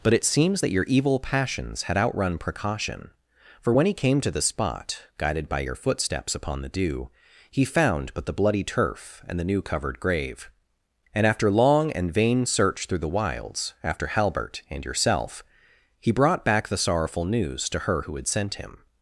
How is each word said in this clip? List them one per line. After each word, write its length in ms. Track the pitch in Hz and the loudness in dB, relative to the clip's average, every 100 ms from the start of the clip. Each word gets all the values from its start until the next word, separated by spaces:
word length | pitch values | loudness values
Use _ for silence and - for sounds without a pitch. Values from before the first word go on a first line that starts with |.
But 100 | 117 | 4
it 120 | 113 | 4
seems 380 | - - 170 196 | 2 2 2 0
that 120 | - | 0
your 120 | 92 | 0
evil 340 | 92 131 139 135 | 2 2 4 0
passions 640 | - 135 131 - 60 55 | 0 -2 -2 -4 -8 -8
had 140 | - 90 | -2 0
outrun 420 | 113 - 92 82 | 0 0 -2 -2
precaution: 720 | - - 104 104 - - - _ _ _ - - | -4 -4 -4 -4 -6 -8 -14 _ _ _ -20 -4
for 120 | - | 2
when 160 | 120 185 | 4 4
he 80 | |
came 260 | 196 131 139 | 2 2 2
to 100 | 110 | 2
the 120 | 76 | -2
spot, 640 | - - 101 53 - - - - | -2 0 -2 -2 -8 -12 -12 -4
guided 320 | 76 78 76 | -2 -2 -2
by 120 | 71 | -4
your 160 | 65 64 | -4 -2
footsteps 580 | 131 - - 69 - | -2 -2 -2 -4 -6
upon 260 | - - 67 | -6 -4 -6
the 80 | 67 | -6
dew, 420 | 92 90 65 65 _ _ - _ | -2 -2 -2 -8 _ _ -20 _
he 140 | - | 0
found 480 | 135 170 147 78 65 | 2 4 2 2 -2
but 140 | - - | -6 -6
the 80 | |
bloody 280 | 80 101 104 | 0 2 2
turf 600 | - - 85 - - - - | -2 0 0 -2 -16 -18 -8
and 140 | 87 | -4
the 40 | |
new 180 | 85 98 | 0 -2
covered 360 | - 78 69 - | -2 -4 -4 -4
grave; 520 | 92 85 67 - - _ _ _ _ _ _ | -2 0 -2 -10 -18 _ _ _ _ _ _
and 120 | 107 110 | 2 2
after 240 | 110 107 | 4 4
long 420 | 101 131 151 156 | 6 6 6 2
and 200 | - 87 | -2 0
vain 320 | 92 113 123 | 2 4 2
search 440 | 123 - 98 - - | 2 2 2 2 -4
through 100 | 90 | -2
the 100 | 78 | -2
wilds 640 | 95 101 58 53 - - - | -2 -2 -4 -8 -8 -8 -6
after 260 | - 78 78 | -6 -4 -2
Halbert 520 | 107 101 - 52 - _ | 2 2 0 -6 -12 _
and 160 | 69 | -10
yourself, 580 | 64 - 123 87 57 - - _ _ _ _ _ | -6 0 2 2 -2 -12 -20 _ _ _ _ _
he 140 | - | 0
brought 320 | 107 143 180 | 4 4 4
back 240 | - 107 - | 2 2 0
the 80 | 101 | -2
sorrowful 480 | - 85 78 - | 0 0 0 -2
news 460 | 85 117 78 64 - | 0 0 0 -2 -4
to 80 | 85 | -2
her 240 | - 82 | 0 -2
who 160 | 71 | -2
had 120 | 69 - | -6 -4
sent 280 | 107 101 | -4 -4
him." 240 | - 101 - _ _ | -6 -12 -16 _ _